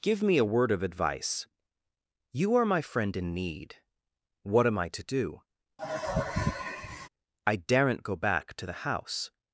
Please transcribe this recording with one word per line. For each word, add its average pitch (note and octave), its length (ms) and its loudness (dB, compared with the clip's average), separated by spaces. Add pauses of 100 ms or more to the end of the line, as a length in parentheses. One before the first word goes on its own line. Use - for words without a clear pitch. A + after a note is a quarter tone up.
Give G#3 220 2
me F#3+ 160 6
a A#2 60 6
word A2+ 280 4
of F#2 100 2
advice. E2+ 640 -2 (840)
You G3 240 0
are A#3+ 100 6
my F#3+ 160 2
friend G#2 360 -2
in F2 160 -2
need. F2+ 500 -6 (600)
What A2 220 4
am A2 120 2
I F2 100 0
to E2+ 160 -10
do? B2+ 380 -4 (2000)
I G#2+ 100 4
daren't B2+ 460 2
go G2 140 -4
back F2 420 -2
to - 80 -10
the F2+ 200 -8
house!" - 460 -6 (240)